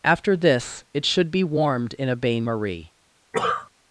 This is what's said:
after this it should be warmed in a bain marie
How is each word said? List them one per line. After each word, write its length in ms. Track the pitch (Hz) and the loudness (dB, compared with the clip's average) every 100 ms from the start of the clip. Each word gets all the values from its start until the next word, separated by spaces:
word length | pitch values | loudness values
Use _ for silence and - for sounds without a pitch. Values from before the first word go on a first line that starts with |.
after 320 | 143 175 - | 4 2 2
this 480 | 185 165 123 - - _ | 4 4 2 -2 -14 _
it 100 | 147 | -4
should 240 | - - 165 | 0 0 2
be 140 | 185 | 0
warmed 500 | 180 151 151 123 120 | 0 2 0 0 -4
in 160 | - 131 | -4 -4
a 60 | |
bain 280 | 120 123 117 | 0 0 0
marie 500 | 117 113 104 85 82 _ _ _ _ - - - - _ _ | -2 -2 -4 -6 -10 _ _ _ _ -4 -2 -4 -8 _ _